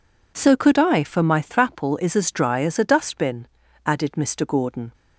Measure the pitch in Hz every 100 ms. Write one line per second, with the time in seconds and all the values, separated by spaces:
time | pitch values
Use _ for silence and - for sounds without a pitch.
0 | _ _ _ - 277 262 285 277 370 214
1 | 143 - 160 156 - - 147 - 139 147
2 | 180 214 175 - 127 123 156 - 208 294
3 | - - 143 120 117 _ _ _ - 147
4 | 147 - 143 - 139 139 123 123 117 _
5 | _